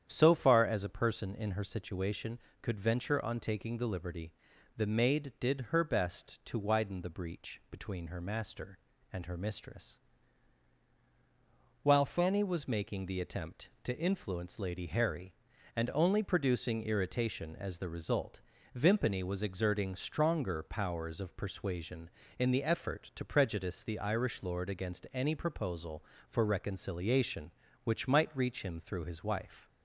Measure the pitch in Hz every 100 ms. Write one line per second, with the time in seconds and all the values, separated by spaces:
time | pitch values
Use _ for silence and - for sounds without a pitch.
0 | - - 160 127 135 117 107 107 98 -
1 | 117 - 98 95 107 98 101 110 - 92
2 | 95 104 113 120 - _ - 104 104 120
3 | - 143 113 117 - 107 113 117 120 92
4 | 87 82 80 _ _ - - - 104 107
5 | 123 147 143 - 120 139 113 165 165 113
6 | 90 - - - - 113 101 110 104 92
7 | 85 82 85 85 - - _ - - 92
8 | 82 87 90 110 107 - 101 98 _ _
9 | _ 95 87 87 104 - - - - -
10 | _ _ _ _ _ _ _ _ _ _
11 | _ _ _ _ _ _ _ _ 143 143
12 | 139 - 175 202 202 170 143 110 101 98
13 | 92 92 87 98 80 - - _ - 123
14 | 175 196 - 87 87 - 95 87 87 95
15 | 113 78 95 _ _ _ - - 120 151
16 | 175 208 208 175 135 123 - 113 110 104
17 | 92 - 117 - 80 80 98 87 90 82
18 | 80 113 - - - _ - 123 151 208
19 | 107 95 92 98 101 92 107 104 95 95
20 | - - 156 165 107 80 - - 95 85
21 | 82 82 92 - 101 - 101 90 82 85
22 | 85 - - - 127 127 139 170 - -
23 | - - 104 147 131 101 90 - - 104
24 | 101 113 123 - 92 87 90 95 92 85
25 | - 127 139 156 175 - 98 85 82 78
26 | - - - - 107 98 - 95 - 87
27 | 98 131 123 - 78 _ _ _ - 110
28 | - 143 156 135 127 - 92 82 - 90
29 | 80 82 104 95 - - - _